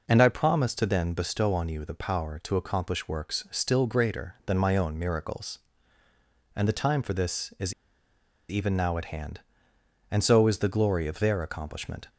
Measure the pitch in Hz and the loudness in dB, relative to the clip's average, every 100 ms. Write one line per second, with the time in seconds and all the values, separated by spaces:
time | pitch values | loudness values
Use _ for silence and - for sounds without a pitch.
0 | - 113 123 - 160 165 127 - 104 98 | 6 6 6 6 0 2 0 -2 0 2
1 | 85 85 85 - 107 90 82 78 78 80 | 0 -2 -4 0 0 0 -2 -6 -8 -10
2 | - 92 78 78 - 95 - 95 90 90 | -4 -4 -4 -8 -2 -2 0 -4 -2 -6
3 | - 80 73 - - - - 127 123 123 | -4 -6 -6 -8 -8 -8 0 0 2 2
4 | 117 - 87 - - 95 95 98 82 78 | 0 -2 -10 -10 -2 2 4 2 0 -2
5 | 87 80 - - - - _ _ _ _ | -2 -4 -6 -10 -12 -14 _ _ _ _
6 | _ _ _ _ _ - 101 104 139 147 | _ _ _ _ _ 0 0 2 0 0
7 | - 92 90 - - - 95 - _ _ | 0 -2 -2 -4 -10 -8 -8 -8 _ _
8 | _ _ _ _ - 101 98 95 87 85 | _ _ _ _ -4 -2 0 2 0 -2
9 | - 80 76 76 _ _ _ _ _ _ | -4 -8 -8 -12 _ _ _ _ _ _
10 | _ 104 - 113 110 101 101 107 107 90 | _ 0 6 6 6 4 0 2 2 2
11 | 78 78 107 101 78 - 78 - - 80 | -2 0 0 0 -4 -8 -8 -10 -10 -10
12 | - | -12